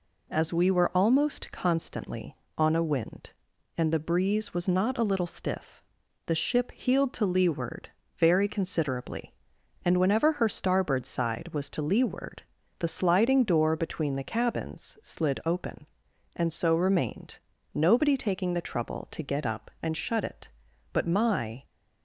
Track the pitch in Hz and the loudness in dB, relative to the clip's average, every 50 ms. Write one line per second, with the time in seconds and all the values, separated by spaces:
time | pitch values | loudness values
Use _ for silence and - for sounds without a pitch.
0 | _ _ _ _ _ _ - 156 165 - 170 170 180 185 190 180 175 - - 180 | _ _ _ _ _ _ 0 0 0 2 2 2 2 4 4 4 2 2 4 2
1 | 196 226 254 285 294 294 - - - - - - - 180 165 165 - - - - | 4 6 4 4 4 2 -2 -6 -10 -12 -10 -2 0 2 2 2 -2 -4 -6 -8
2 | - - 123 113 - 143 - _ _ _ _ - 156 156 160 165 170 156 147 127 | -6 -6 -8 -8 -8 -10 -14 _ _ _ _ 0 2 2 2 2 2 2 0 -2
3 | 107 - - - - - _ _ _ _ _ _ _ _ _ - 165 160 156 160 | -2 -6 -10 -14 -16 -18 _ _ _ _ _ _ _ _ _ 0 0 2 2 0
4 | 156 - 170 180 185 196 208 214 208 - - 180 175 190 180 180 202 247 247 - | 0 0 0 0 2 0 0 -2 -2 -2 -4 -2 0 2 2 2 0 0 0 0
5 | 233 202 196 190 175 170 - - - 147 123 - - - - - _ _ _ _ | 0 0 0 0 -2 -4 -6 -6 -4 -4 -4 -4 -8 -18 -20 -20 _ _ _ _
6 | _ _ _ _ _ - 165 - - - - 240 247 - - - - 247 262 269 | _ _ _ _ _ -2 -2 -2 0 0 0 0 0 -2 -10 -6 -2 0 2 2
7 | 277 262 - - 226 185 180 185 185 175 147 - 127 - - - - - _ _ | 2 0 0 -2 -2 0 2 2 2 2 0 -2 -6 -6 -8 -12 -14 -16 _ _
8 | _ _ _ - 165 165 175 190 202 202 - 208 185 - - 175 151 - 127 123 | _ _ _ 2 4 4 4 4 2 0 -2 -2 -2 0 0 0 0 0 -2 -4
9 | - - - - - - _ _ _ _ _ _ _ _ _ _ - 180 180 180 | -4 -6 -8 -8 -8 -12 _ _ _ _ _ _ _ _ _ _ 0 2 2 4
10 | 185 190 202 226 294 311 302 - 233 214 - - - 190 185 190 185 - 139 131 | 4 4 4 4 4 2 2 2 0 0 0 -2 0 2 2 2 2 2 0 -2
11 | 127 - - - 123 117 113 - - - 156 147 143 - - - 147 151 190 233 | 0 -4 -2 -2 0 -2 -2 -4 -6 -4 -4 -4 -4 -4 -4 -4 -2 0 2 2
12 | 262 196 - - - - - - - _ _ _ _ _ _ _ - 165 - - | 2 0 -2 -6 -8 -10 -12 -16 -20 _ _ _ _ _ _ _ -2 -2 0 0
13 | 185 175 170 190 226 233 269 269 240 - 175 156 156 156 160 156 165 - - - | 2 4 4 4 4 4 4 2 4 4 4 4 4 2 2 0 -2 -6 -2 -2
14 | 156 143 135 135 135 - - 226 240 247 - - - 71 - - - - - - | -2 -2 -2 -4 -6 -4 -4 -2 -2 0 -2 -4 -6 -6 -8 -8 -8 -10 -10 -10
15 | - - - - 165 147 135 - - 165 175 180 - - - - - _ _ _ | -8 -8 -2 0 0 0 0 0 -2 -2 -2 -2 -4 -10 -10 -12 -20 _ _ _
16 | _ _ _ _ _ _ _ - 165 165 - - - 165 165 165 180 190 196 175 | _ _ _ _ _ _ _ -2 0 0 0 0 2 2 2 4 4 2 2 2
17 | 127 - - - - - - - _ _ _ _ _ _ _ 147 151 170 220 240 | 2 -2 -6 -10 -14 -14 -16 -18 _ _ _ _ _ _ _ 2 4 4 4 4
18 | 311 285 277 254 - 208 190 - 190 180 175 175 - - - 120 - - - - | 4 2 0 0 0 -2 -2 0 -2 -2 -2 -2 -4 -4 -4 -4 -4 -2 -6 -8
19 | - - - - 139 - 139 143 - 120 110 - _ - _ _ - 160 160 - | -6 -8 -8 -8 -4 -2 -4 -2 -2 -2 -4 -6 _ -18 _ _ -4 -4 -4 -4
20 | - - 226 220 - - - _ - - - _ _ _ _ _ _ _ - 160 | -4 -4 -4 -2 -2 -4 -8 _ -20 -20 -20 _ _ _ _ _ _ _ -2 -2
21 | - 170 170 196 233 233 202 135 117 110 113 127 - _ _ _ _ _ _ _ | 0 2 0 2 2 2 0 0 -2 -6 -8 -12 -16 _ _ _ _ _ _ _